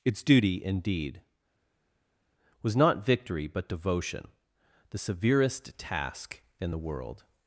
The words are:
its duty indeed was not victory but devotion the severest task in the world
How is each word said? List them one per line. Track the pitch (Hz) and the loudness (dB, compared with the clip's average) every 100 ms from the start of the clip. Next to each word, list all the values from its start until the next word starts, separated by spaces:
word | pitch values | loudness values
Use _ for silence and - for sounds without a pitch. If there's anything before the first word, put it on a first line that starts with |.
its | 131 107 | -2 -2
duty | - 135 101 90 | 6 6 6 0
indeed | 95 95 101 90 71 - _ _ _ _ _ _ _ _ _ _ _ _ _ _ | -2 -2 -2 -2 -4 -8 _ _ _ _ _ _ _ _ _ _ _ _ _ _
was | 117 | 0
not | 113 160 - | 4 4 4
victory | 101 123 - 82 76 | 0 0 0 -6 -4
but | 95 - | -6 -6
devotion | 87 92 90 - - - _ _ _ _ _ _ | -4 0 0 -2 -10 -14 _ _ _ _ _ _
the | 104 | -8
severest | - 90 113 139 131 - - - | -6 0 2 4 2 -2 -16 -16
task | - 85 65 - - - _ _ | -8 -6 -6 -10 -18 -20 _ _
in | 90 | -6
the | 87 | -4
world | 80 69 60 98 _ _ | -6 -8 -8 -14 _ _